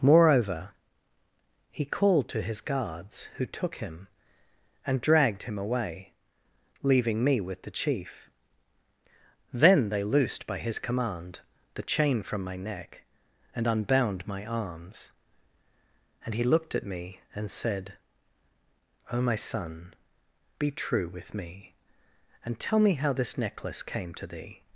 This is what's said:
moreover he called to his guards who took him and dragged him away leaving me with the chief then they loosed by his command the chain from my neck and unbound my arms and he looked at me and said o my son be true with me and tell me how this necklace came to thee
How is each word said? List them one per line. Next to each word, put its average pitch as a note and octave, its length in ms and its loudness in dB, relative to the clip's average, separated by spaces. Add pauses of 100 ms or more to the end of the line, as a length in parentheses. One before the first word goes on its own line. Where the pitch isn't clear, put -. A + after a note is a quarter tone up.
moreover B2+ 680 6 (960)
he - 160 -4
called F3+ 440 4
to A2 120 -2
his G#2 180 -4
guards F#2+ 800 -6
who C3 80 0
took - 300 -6
him F2 320 -10 (760)
and C3+ 140 0
dragged C3+ 440 2
him G#2 160 -6
away G2 540 -4 (680)
leaving A#2+ 420 4
me C3+ 160 4
with F#2 220 -6
the - 100 -12
chief - 580 -4 (1200)
then C3 360 6
they G2+ 140 0
loosed A#2+ 440 0
by G2 100 -4
his G#2+ 220 -4
command F#2+ 640 -4 (340)
the - 80 -6
chain C3+ 400 0
from G2 200 -6
my F#2 140 -6
neck F#2 460 -10 (520)
and A#2 120 0
unbound A2 600 0
my G2 160 -6
arms G2 680 -8 (1120)
and A#2 80 -4
he A#2 100 -2
looked C3 300 2
at A#2+ 120 -2
me F2+ 340 -8 (160)
and G#2 160 -4
said G2 420 -4 (1200)
o B2 80 0
my B2 140 2
son F#2 580 -4 (640)
be D3 140 -2
true G2 380 -2
with F2+ 260 -12
me F#2+ 400 -10 (680)
and A#2+ 160 -6
tell - 200 2
me G#3 140 6
how C#3 200 0
this B2 240 0
necklace G2+ 460 -4
came F2+ 320 -6
to - 100 -10
thee F2 380 -14 (120)